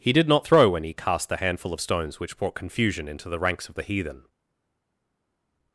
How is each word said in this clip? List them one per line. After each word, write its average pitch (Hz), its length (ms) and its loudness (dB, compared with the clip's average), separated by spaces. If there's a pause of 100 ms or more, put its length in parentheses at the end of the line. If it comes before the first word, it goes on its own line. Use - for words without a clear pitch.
He - 120 2
did 160 140 4
not 147 200 2
throw 143 240 8
when 82 160 -2
he 80 80 -10
cast - 340 -2
the - 160 -4
handful 90 300 -2
of 80 80 -8
stones 82 400 -4
which - 180 -10
brought 95 160 -4
confusion 90 540 -2
into 76 220 -12
the 85 100 -6
ranks 90 280 -2
of 90 60 -20
the 82 80 -8
heathen. 80 440 -6 (1500)